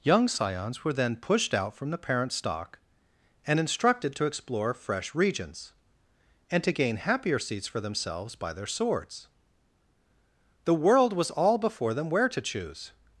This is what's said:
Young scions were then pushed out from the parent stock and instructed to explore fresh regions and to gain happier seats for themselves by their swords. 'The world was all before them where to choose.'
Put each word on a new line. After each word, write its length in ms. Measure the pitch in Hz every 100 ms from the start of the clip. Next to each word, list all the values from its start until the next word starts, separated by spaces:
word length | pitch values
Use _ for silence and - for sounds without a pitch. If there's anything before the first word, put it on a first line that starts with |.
Young 260 | 139 202 247
scions 560 | - 101 92 104 123
were 100 | 160
then 220 | 135 120
pushed 380 | 117 - 220 -
out 220 | 101 98
from 160 | - 139
the 60 | 170
parent 360 | - 127 127
stock 460 | - 107 82 85 - _ _ _ _ _ _
and 140 | - 156
instructed 560 | 160 - 233 247 143
to 100 | -
explore 480 | 147 - - 113 110
fresh 400 | 127 - 98 -
regions 600 | 151 196 - 82 82 - _ _ _ _ _ _ _ _
and 140 | 175
to 80 | 180
gain 260 | 160 127 110
happier 420 | - 254 196 135
seats 280 | - 101 -
for 120 | 117
themselves 560 | 104 104 92 85 95
by 180 | - 85
their 120 | 82 104
swords. 600 | - 233 131 - - - _ _ _ _ _ _ _ _ _ _ _ _ _
'The 80 | -
world 400 | 165 165 262 247
was 180 | 185 160
all 260 | - 185 226
before 360 | 214 - 113
them 160 | 113 160
where 200 | 180 247
to 120 | 147
choose.' 500 | - 107 82 - - _ _ _